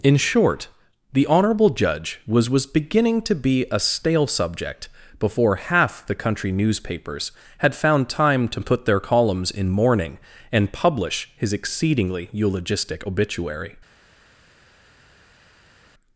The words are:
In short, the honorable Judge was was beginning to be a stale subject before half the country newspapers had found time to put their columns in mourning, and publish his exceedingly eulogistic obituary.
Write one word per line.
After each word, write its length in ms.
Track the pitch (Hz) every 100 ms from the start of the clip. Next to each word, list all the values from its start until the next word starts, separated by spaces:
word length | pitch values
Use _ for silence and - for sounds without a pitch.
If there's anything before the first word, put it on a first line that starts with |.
In 140 | 139 143
short, 500 | - 233 165 71 - _ _ _ _
the 140 | 135 143
honorable 420 | 165 208 220 214
Judge 520 | 113 92 78 82 -
was 240 | - 117 120
was 160 | 135
beginning 560 | - 160 147 214 233 226
to 120 | 226
be 320 | 175 131 131 -
a 100 | 107
stale 460 | - - 165 165
subject 640 | 143 - 87 85 73 - - - - -
before 380 | 107 - 113 92
half 500 | - 175 143 - -
the 80 |
country 360 | 101 143 104 98
newspapers 800 | 95 107 104 - 87 - 73 - - - -
had 160 | 147
found 340 | - 156 151 127
time 380 | - 151 135 117
to 120 | -
put 240 | - 123
their 140 | - 98
columns 520 | - 120 117 92 92
in 180 | 104 95
mourning, 480 | 98 123 113 80 67 - - -
and 220 | 117 101
publish 560 | - 170 139 85 - - _
his 160 | 110
exceedingly 760 | 101 - - 160 139 92 90 90
eulogistic 760 | 101 107 95 87 104 - 82
obituary. 720 | 101 92 107 - 82 78 87 - - _ _ _ _ _ _ _ _ _ _ _ _ _ _ _ _ _ _ _ _ _ _